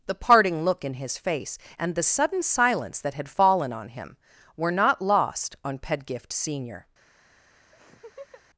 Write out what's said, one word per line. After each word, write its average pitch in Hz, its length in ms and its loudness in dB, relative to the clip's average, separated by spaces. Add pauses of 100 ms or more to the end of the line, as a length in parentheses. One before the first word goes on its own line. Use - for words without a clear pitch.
The 190 80 -2
parting 190 500 6
look 180 180 0
in 135 120 -6
his 127 220 -8
face, 156 400 -4 (200)
and 170 180 -4
the 170 80 -2
sudden 320 400 0
silence 220 580 0
that 139 140 -4
had 139 140 -8
fallen 185 440 4
on 110 160 -10
him, 117 280 -14 (400)
were 170 140 -2
not 202 300 2
lost 190 640 0
on 135 140 -6
Pedgift 135 540 -6
Senior. 123 560 -6 (1700)